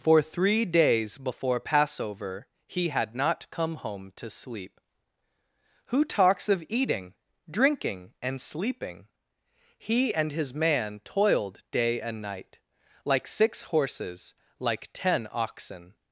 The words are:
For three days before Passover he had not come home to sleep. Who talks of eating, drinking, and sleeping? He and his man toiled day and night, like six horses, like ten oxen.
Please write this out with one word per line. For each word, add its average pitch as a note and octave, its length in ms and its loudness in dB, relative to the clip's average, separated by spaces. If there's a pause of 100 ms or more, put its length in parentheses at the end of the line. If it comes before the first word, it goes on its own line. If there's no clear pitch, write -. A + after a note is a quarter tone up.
For D#3+ 220 6
three G#3 420 2
days C3+ 540 2
before B2+ 400 -2
Passover G#2+ 880 0 (200)
he F3 220 -2
had A#2 240 -2
not C#3 380 -2
come E3 240 -2
home G2 400 -8
to A2+ 160 -8
sleep. G#2+ 500 -8 (1080)
Who C#4+ 160 2
talks F#3+ 440 4
of F#3 200 2
eating, C3+ 440 -2 (340)
drinking, D3+ 720 0
and C3 220 -4
sleeping? G#2+ 640 -4 (720)
He A#3+ 340 0
and D#3 200 0
his C#3+ 240 -4
man C3 480 0
toiled C3+ 680 0
day A#2+ 300 0
and A2 220 -6
night, G2+ 400 -10 (420)
like C3+ 220 0
six - 360 2 (120)
horses, A2 640 -2 (240)
like A#2 340 -2
ten D3+ 380 0
oxen. F#2+ 640 -6 (180)